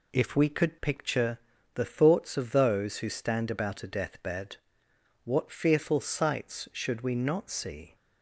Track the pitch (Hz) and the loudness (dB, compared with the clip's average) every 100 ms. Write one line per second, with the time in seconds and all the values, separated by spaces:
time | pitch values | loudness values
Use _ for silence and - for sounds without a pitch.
0 | _ 123 - 143 147 - 165 - - 139 | _ -2 0 2 2 2 -2 0 -6 -4
1 | - 127 117 117 _ _ _ - 117 - | -4 0 -2 -4 _ _ _ -6 -6 6
2 | 156 170 - - 120 139 131 101 104 - | 6 6 2 -6 0 4 4 2 -2 -6
3 | 110 - - 113 113 107 104 - 98 104 | -8 -4 -2 -2 -2 -2 -4 -4 -6 -6
4 | 87 - 95 90 101 - _ _ _ _ | -6 -8 -8 -8 -10 -16 _ _ _ _
5 | _ _ - 139 - - 165 156 - 147 | _ _ -2 -2 -2 -2 2 2 2 -2
6 | - - 156 123 - - - - - 117 | -2 -2 -2 -2 -8 -14 -12 -8 -6 -4
7 | 127 123 131 180 - - 95 85 - _ | -2 -2 -2 -4 -6 -10 -8 -12 -16 _
8 | _ _ | _ _